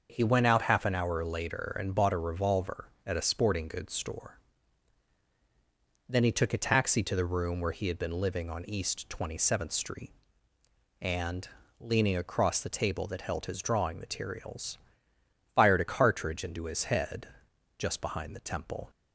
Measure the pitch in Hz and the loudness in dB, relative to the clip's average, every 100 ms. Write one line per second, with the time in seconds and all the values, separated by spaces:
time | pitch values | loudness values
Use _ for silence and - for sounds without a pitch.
0 | _ - 110 123 120 117 - 117 104 92 | _ 0 4 6 6 4 4 4 4 0
1 | 87 82 82 82 85 - - - 98 95 | 0 -2 -2 -2 -4 -6 -6 -4 -2 4
2 | 98 92 82 87 98 95 92 - - _ | 4 4 -2 0 2 2 0 -10 -14 _
3 | - 85 - - 113 87 80 - 90 - | -4 -2 -2 2 2 2 -4 -8 -6 -8
4 | - - - - _ _ _ _ _ _ | -6 -8 -12 -20 _ _ _ _ _ _
5 | _ _ _ _ _ _ _ _ _ _ | _ _ _ _ _ _ _ _ _ _
6 | - 123 120 - 117 113 - 131 - 131 | 0 4 4 4 0 0 2 2 4 0
7 | 98 95 87 90 87 87 85 - 98 82 | 0 0 0 0 0 0 -2 -2 -4 -2
8 | 85 85 98 90 82 85 87 104 92 - | -4 -2 -2 -2 -4 -8 -6 -4 -4 -6
9 | - - 82 95 - 110 80 - - - | -8 -6 -6 -2 0 0 -2 -4 -6 -10
10 | - _ _ _ _ _ _ _ _ _ | -12 _ _ _ _ _ _ _ _ _
11 | 90 87 87 90 - - _ _ 117 113 | -4 -2 -2 -4 -10 -18 _ _ 0 4
12 | 104 90 - - 95 - 107 - 107 90 | 4 2 -2 2 2 2 -6 -2 -2 0
13 | 92 95 - 82 - 92 - 110 85 82 | -4 -6 -4 -4 -4 -8 -2 0 0 -4
14 | - - 101 - - - - - - _ | -10 -8 -6 -8 -10 -10 -10 -12 -20 _
15 | _ _ _ _ _ - 107 92 87 - | _ _ _ _ _ 6 8 6 2 4
16 | 123 - - 87 87 85 82 78 - 107 | 4 4 -4 -4 -6 -6 -6 -6 0 0
17 | - - - - _ _ _ _ 92 - | 0 -6 -12 -20 _ _ _ _ -4 -2
18 | 80 80 78 80 - 82 - - - _ | -4 -6 -8 -10 -6 -6 -6 -10 -10 _
19 | _ | _